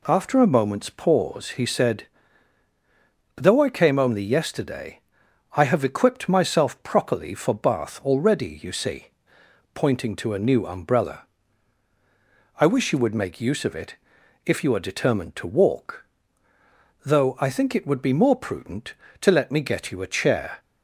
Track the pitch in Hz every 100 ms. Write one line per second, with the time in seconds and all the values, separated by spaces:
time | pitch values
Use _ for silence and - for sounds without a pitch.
0 | - 180 - 262 233 127 104 104 - -
1 | - 143 78 - - - 123 - 123 107
2 | - _ _ _ _ _ _ _ _ _
3 | _ _ _ - 143 254 285 - 165 139
4 | 131 104 101 143 - - 104 71 76 -
5 | _ _ _ _ _ - 139 156 135 -
6 | 254 - - 185 175 - 143 - - -
7 | - 92 82 92 - 107 135 92 73 -
8 | 135 135 196 196 92 76 90 - 104 69
9 | - _ _ _ _ _ _ - 147 127
10 | 117 98 117 98 113 127 85 92 80 120
11 | 85 - _ _ _ _ _ _ _ _
12 | _ _ _ _ _ - 156 254 - 143
13 | 117 107 95 - 113 147 113 80 - -
14 | _ _ _ _ - 165 151 104 82 -
15 | 135 107 82 - 87 123 190 67 - -
16 | _ _ _ _ _ _ _ _ _ _
17 | 135 147 131 131 135 135 269 208 143 131
18 | 135 135 262 262 - 76 - 98 - -
19 | - _ - 170 127 151 139 95 - 90
20 | 92 - 151 92 69 - _ _